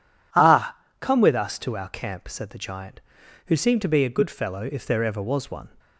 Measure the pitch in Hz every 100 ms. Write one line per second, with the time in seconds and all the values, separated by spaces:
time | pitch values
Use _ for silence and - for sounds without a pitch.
0 | _ _ _ - 160 139 104 - _ _
1 | - 262 196 120 101 - - 107 92 -
2 | 110 92 - - 104 98 - 95 95 -
3 | _ _ - - - 160 240 240 170 151
4 | 127 120 - - 104 95 113 135 - 113
5 | 113 104 101 139 - 80 57 - _